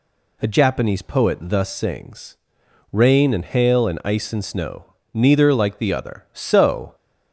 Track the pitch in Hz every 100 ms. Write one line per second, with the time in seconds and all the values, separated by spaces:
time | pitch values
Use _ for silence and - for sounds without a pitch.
0 | _ _ _ _ 120 123 135 127 113 95
1 | - 139 107 78 87 101 95 - 101 62
2 | - - - _ _ _ _ _ _ 104
3 | 123 139 143 98 82 123 123 123 110 82
4 | - 107 - 110 95 95 78 50 - _
5 | _ 110 127 147 147 131 104 - 104 71
6 | - - _ - - 202 120 58 73 _
7 | _ _ _